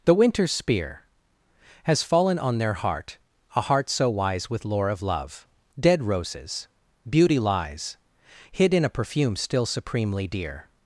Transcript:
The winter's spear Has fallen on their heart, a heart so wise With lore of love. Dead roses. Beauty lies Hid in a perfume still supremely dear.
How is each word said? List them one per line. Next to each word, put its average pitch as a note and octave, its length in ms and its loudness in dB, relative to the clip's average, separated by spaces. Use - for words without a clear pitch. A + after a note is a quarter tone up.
The E3+ 100 8
winter's G#3+ 360 4
spear E2 520 -4
Has D#3 180 2
fallen F3+ 380 2
on B2 180 -2
their A2+ 160 0
heart, E2+ 460 -6
a A#2+ 60 2
heart C3+ 260 0
so C3 220 0
wise F#2+ 400 -2
With A2+ 160 -6
lore G2+ 240 0
of G2 140 -4
love. D#2+ 440 -6
Dead E3 220 4
roses. - 680 -4
Beauty D#3 300 4
lies F2+ 600 -2
Hid F#3 220 2
in F3 100 4
a C3+ 60 0
perfume A#2+ 460 -2
still B2 320 -2
supremely G2+ 600 -2
dear. E2+ 440 -8